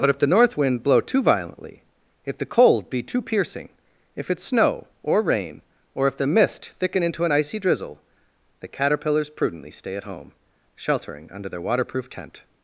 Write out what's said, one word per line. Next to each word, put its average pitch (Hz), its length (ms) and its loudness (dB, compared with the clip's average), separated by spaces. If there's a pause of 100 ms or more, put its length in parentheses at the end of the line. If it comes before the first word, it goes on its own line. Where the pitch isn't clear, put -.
But 139 80 4
if 139 80 2
the 143 160 2
north 233 240 4
wind 127 240 2
blow 131 180 4
too 262 220 0
violently, 92 640 -2 (420)
if 135 140 -8
the 131 60 -2
cold 135 440 4
be 127 140 -2
too 170 180 -4
piercing, - 480 -4 (480)
if 147 140 -8
it 180 100 0
snow, 147 480 0 (140)
or 180 200 2
rain, 101 380 -2 (340)
or 135 140 0
if 131 80 -2
the 139 100 -2
mist 175 520 2
thicken 180 260 0
into 170 220 -2
an 160 60 0
icy 151 280 0
drizzle, 98 400 -2 (640)
the - 60 -14
Caterpillars 147 600 0
prudently 85 420 -4
stay 98 280 -8
at 101 80 -10
home, 78 260 -12 (420)
sheltering 80 600 -4
under 98 160 -8
their 87 100 -6
waterproof 123 480 -2
tent. - 360 -14 (200)